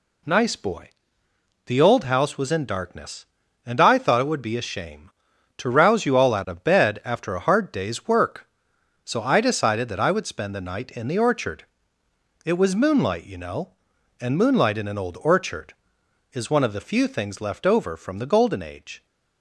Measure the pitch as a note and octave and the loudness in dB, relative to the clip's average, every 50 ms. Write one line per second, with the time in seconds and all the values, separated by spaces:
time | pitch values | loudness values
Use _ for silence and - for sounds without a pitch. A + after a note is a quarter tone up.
0 | _ _ _ _ _ C#3+ E3+ G3+ A#3+ A3 - - - G2+ E2+ D#2+ - - _ _ | _ _ _ _ _ 0 2 2 2 2 -2 -6 -6 -8 -8 -8 -14 -20 _ _
1 | _ _ _ _ _ _ _ _ _ _ _ _ _ - B2 C3 D3+ F#3+ A#3+ C4 | _ _ _ _ _ _ _ _ _ _ _ _ _ -2 2 6 6 6 6 6
2 | D#3+ B2 C3 C3 D3 C#3+ - - C#3 C3 D#3+ D#3+ C#3 G2+ G2+ F#2+ F2+ - _ D#2+ | 2 0 0 0 0 0 -2 -6 -4 -2 -2 -4 -2 -4 -4 -6 -6 -8 _ -16
3 | C#2+ - - - - _ _ _ _ _ _ _ _ A#2 A#2+ B2 E3 G#3 B3+ C4 | -14 -14 -16 -18 -20 _ _ _ _ _ _ _ _ -6 2 4 6 6 6 4
4 | B3+ - B2 A#2+ C3 D3 D#3+ C#3+ A#2+ A2 A2 A#2+ A#2 - - G#2 E2+ D#2+ D2 D2 | 2 2 2 2 2 -2 -4 -6 -4 -6 -6 -6 -6 -8 -8 -10 -10 -12 -14 -18
5 | D#2+ - _ _ _ _ _ _ _ _ _ - - B2 A#2+ D3 E3 G3+ A#3 G#3 | -20 -20 _ _ _ _ _ _ _ _ _ -8 -6 2 4 6 6 6 4 2
6 | - D3 C3 B2+ C3 C3 A2 G2 F#2+ F#2 F2 F2 _ D3+ F#3 G3 C#3 G#2+ G#2+ G#2 | 0 2 4 4 4 4 2 0 -4 -6 -10 -4 _ 2 4 4 4 2 0 -4
7 | - B2 A#2+ - - - F#2+ F2 - - F3+ A3 G3 - - G2+ F#2+ G#2 A#2 - | -8 -8 -8 -8 -6 -8 -8 -2 2 2 2 2 0 -4 -6 -6 -6 -6 -6 -8
8 | _ - A3+ A#3 F3+ - _ - _ _ _ _ _ _ _ _ _ _ _ _ | _ 0 2 2 2 0 _ -16 _ _ _ _ _ _ _ _ _ _ _ _
9 | _ - - A#2 G#2+ B2+ D3+ G3+ A3+ C4 F#3 - - A2+ G#2+ A2 B2 A#2 G2 F2+ | _ -8 -8 -6 -2 2 2 2 2 2 0 2 0 0 0 0 -4 -6 -4 -2
10 | A2+ D3 F#3+ A3 G#3+ - - - G#2+ G2+ G2 G2 F2+ F2+ F2+ G#2 B2+ - - B2 | -2 0 -2 -2 -6 -8 -10 -8 -8 -8 -8 -8 -8 -8 -8 -8 -10 -10 -12 -10
11 | A2+ B2 E3 G#3 A#3 B3 A3+ A#3 - F#2+ D#2+ - - _ _ _ _ _ _ _ | -6 -4 -2 0 0 0 0 -2 -6 -8 -10 -10 -18 _ _ _ _ _ _ _
12 | _ _ _ _ _ _ _ _ _ D#3 F3 F3 F#3+ G3 F#3 G#3 C4+ D#4 D#4 B3+ | _ _ _ _ _ _ _ _ _ -4 0 0 0 0 2 0 2 2 2 2
13 | D3+ G2+ F2 E2+ - F#2+ F#2+ F2+ F2 F2 F#2+ C3 F3+ _ _ _ _ _ _ _ | 2 2 -2 -4 -8 -14 -14 -12 -10 -8 -8 -8 -8 _ _ _ _ _ _ _
14 | _ _ _ _ A#2+ B2 C3+ E3+ A3 C#4 C4+ G3+ C3 G#2+ G#2 A2 G#2 G#2 G2+ G#2 | _ _ _ _ -4 -2 0 2 2 2 4 4 2 2 0 -2 -6 -6 -6 -6
15 | F#2+ F2+ F2 - - D3 F3+ F#3 F#3 - - D#2+ - - - _ _ _ _ _ | -6 -8 -10 -4 2 2 2 2 0 -4 -10 -12 -14 -16 -20 _ _ _ _ _
16 | _ _ _ _ _ _ _ B2+ A2 - D3+ D3 C3+ A2+ G2+ G2+ - - G3+ A#3 | _ _ _ _ _ _ _ -10 -4 0 0 2 2 0 -2 -6 -8 -4 -2 0
17 | C4+ C4 - - G#2 G#2 F#2+ - G#2+ G#2 F#2 - - F3+ A3 A3+ - E2+ E2 - | 0 0 -2 -4 -6 -6 -6 -6 -6 -6 -6 -2 0 2 2 2 0 -4 -10 -10
18 | - - F#2 G2 B2 C#3+ G#3 G#3+ A#3+ A#3 E3+ G#2 E2 D2+ C#2+ D2 _ - - - | -10 -12 -8 -8 -4 0 2 2 2 2 -2 -6 -8 -10 -14 -16 _ -20 -20 -20
19 | _ _ _ _ _ _ _ _ | _ _ _ _ _ _ _ _